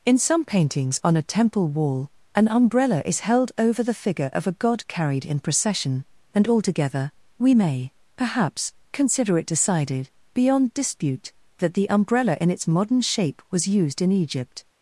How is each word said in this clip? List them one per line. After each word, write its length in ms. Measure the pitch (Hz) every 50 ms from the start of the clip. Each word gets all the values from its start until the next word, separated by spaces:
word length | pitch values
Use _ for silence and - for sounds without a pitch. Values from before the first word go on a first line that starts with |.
| _
In 140 | 254 254
some 280 | 247 - - 320 339 311
paintings 540 | - - 190 160 139 - 147 131 131 135 - -
on 120 | 175 165
a 60 | 160
temple 460 | 147 - - 196 233 220 - 208 180
wall, 420 | 151 147 156 156 143 131 131 135 - - - _ _ _
an 140 | 202 220
Umbrella 560 | 220 220 240 247 220 - 247 269 262 202 147 -
is 140 | - 175 -
held 320 | - 196 233 254 254 233 - -
over 240 | 226 226 226 - 233
the 100 | 240 220
figure 380 | - - 214 165 - 143 135 -
of 140 | 175 160
a 40 | 196 175
god 340 | _ - 233 240 226 -
carried 380 | - - 175 160 147 139 135 -
in 140 | - 147 143
procession, 680 | - 165 147 - - 214 196 - - 139 131 131 139 - - - _ _ _
and 140 | 208 208
altogether 640 | 226 233 226 196 196 165 - 147 135 - 139 135 147 _ - - _ _
we 160 | _ 240 262
may, 400 | 262 226 202 160 135 127 127 131 _ _ _ _ _
perhaps, 560 | - 254 226 226 240 190 139 _ - - - _ - - _ -
consider 440 | - 285 247 - - 247 202 180
it 80 | 160 -
decided, 640 | - 160 156 - - 185 160 143 135 135 131 131 - _ - _ _ _
beyond 380 | 247 247 262 269 269 262 233 _
dispute, 600 | 285 262 - - _ - 143 131 - - - _ _ _ _ _ _
that 160 | 185 165 170
the 160 | 202 196 -
Umbrella 480 | 202 208 202 - 233 247 254 220 - -
in 120 | 170 175
its 160 | 180 - - 165
modern 340 | 160 175 208 208 254 254
shape 400 | 233 - - - 190 143 - - _ _
was 160 | - 175 160
used 340 | 196 202 208 170 143 139 -
in 120 | 180 185
Egypt. 520 | 196 196 170 139 - 131 123 _ _ - - _ _ _